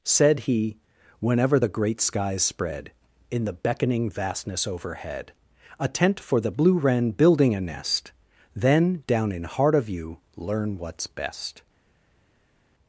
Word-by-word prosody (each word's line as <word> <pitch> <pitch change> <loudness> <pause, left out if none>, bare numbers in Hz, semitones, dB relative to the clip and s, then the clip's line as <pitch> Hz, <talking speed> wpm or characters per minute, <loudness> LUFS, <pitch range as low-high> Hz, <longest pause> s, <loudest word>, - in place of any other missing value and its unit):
Said 150 0 +5
he: 110 -4 -1 0.4
"Whenever 125 +5 +3
the 120 -4 +2
great 110 +3 -2
skies 100 -4 0
spread, - - -2 0.4
In 120 -2 -2
the 105 - -4
beckoning 115 +5 -1
vastness 95 0 -4
overhead, 90 -4 -9 0.5
A - - -1
tent 190 +3 +2
for - - 0
the - - -2
blue 175 +4 +4
wren 125 -5 +2
building 145 -2 +5
a 100 - -3
nest, 85 -4 -3 0.4
Then, 160 +5 +3
down 110 -4 +1
in 85 -3 -7
heart 135 - +2
of 130 -8 +2
you, 80 -3 -8 0.2
learn 105 -1 -4
what's 85 -1 -7
best." - - -8
115 Hz, 140 wpm, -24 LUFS, 100-140 Hz, 0.5 s, Said